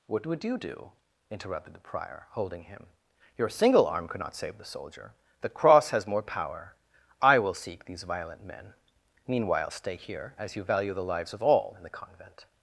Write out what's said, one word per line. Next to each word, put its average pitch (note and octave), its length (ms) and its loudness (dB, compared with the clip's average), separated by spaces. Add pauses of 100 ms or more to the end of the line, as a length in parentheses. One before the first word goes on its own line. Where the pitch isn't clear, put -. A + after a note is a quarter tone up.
"What G#2+ 180 -2
would D#3+ 180 -4
you A#3+ 140 -4
do?" - 340 -12 (380)
interrupted F2+ 440 -8
the E2 60 -20
prior, - 520 -10
holding F2+ 320 -6
him. F2+ 240 -18 (500)
"Your A#2 120 0
single A3 380 6
arm E2 200 -4
could - 140 -8
not - 160 -8
save E2+ 220 -8
the G#2+ 80 -20
soldier. - 480 -14 (280)
The A#2 80 -6
cross D#3 420 8
has A2 160 -2
more G#2+ 160 -2
power; E2 520 -8 (460)
I C3+ 180 8
will G2 140 2
seek - 320 -12
these F2+ 180 -12
violent F2 400 -8
men. G2 300 -16 (540)
Meanwhile G2 440 0
stay - 240 -8
here, F2 420 -12
as G#2 180 -10
you G#2 80 -6
value G2 300 0
the F#2 100 -4
lives E2+ 300 -4
of G#2+ 100 -10
all B2+ 340 4
in F#2 60 -18
the D#2+ 60 -14
convent." - 560 -18 (180)